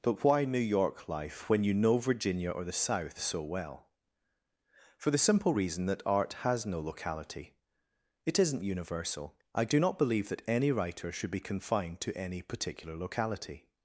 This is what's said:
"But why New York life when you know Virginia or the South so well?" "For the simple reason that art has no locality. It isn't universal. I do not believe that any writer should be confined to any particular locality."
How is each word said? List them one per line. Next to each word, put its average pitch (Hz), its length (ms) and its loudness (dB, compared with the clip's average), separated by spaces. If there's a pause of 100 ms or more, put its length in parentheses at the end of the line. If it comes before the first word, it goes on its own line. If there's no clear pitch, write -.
"But 117 200 0
why 143 220 4
New 131 140 0
York 101 480 2
life 76 420 -6
when 107 140 6
you 101 100 4
know 110 240 6
Virginia 104 520 0
or 87 160 -4
the 87 80 -6
South 90 480 -4
so - 220 -4
well?" 76 480 -8 (1080)
"For - 120 0
the 143 80 4
simple 196 360 4
reason 90 340 0
that 95 200 0
art 101 280 2 (100)
has 123 220 0
no 90 140 -2
locality. 78 760 -8 (680)
It 160 140 0
isn't 151 240 2
universal. 85 760 -4 (160)
I 117 100 2
do 143 160 4
not 185 180 2
believe 113 300 2
that - 180 -6
any 123 260 2
writer 87 400 -2
should 90 200 -4
be 98 80 -2
confined 92 640 -4
to - 160 -4
any 90 240 -4
particular - 540 -8
locality." 92 760 -6 (160)